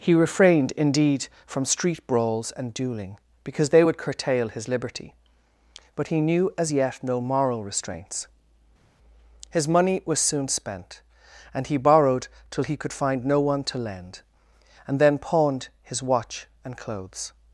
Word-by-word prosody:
He 175 - +4
refrained 165 -3 +5
indeed 145 -2 +2 0.2
from 135 -1 -4
street 165 +5 0
brawls 115 -2 -1
and 125 -5 -9
duelling, 110 -5 -7 0.3
because 140 +1 -2
they 165 - +9
would 165 -1 +3
curtail 130 -4 -2
his 110 +2 -10
liberty, 125 - -6 0.8
but 150 - -4
he 160 -2 0
knew 170 +4 +2
as 165 -3 -1
yet 135 -2 -1
no 125 -1 -2
moral 125 -3 -1
restraints. 100 -3 -6 1.2
His 165 -3 0
money 180 +3 +3
was 155 -3 0
soon 140 -3 +2
spent, 100 -9 -5 0.5
and 135 -2 -5
he 150 - 0
borrowed 140 -2 +5 0.2
till 140 - -3
he 150 0 -4
could 150 0 -8
find 135 -3 -2
no 145 +1 +3
one 140 -1 0
to 130 - -4
lend, 95 -5 -10 0.7
and 140 +1 -3
then 145 -1 +6
pawned 145 -4 0
his 125 +1 -5
watch 130 -3 -2 0.2
and 125 -1 -11
clothes. 100 -7 -9
135 Hz, 155 wpm, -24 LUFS, 125-150 Hz, 1.2 s, they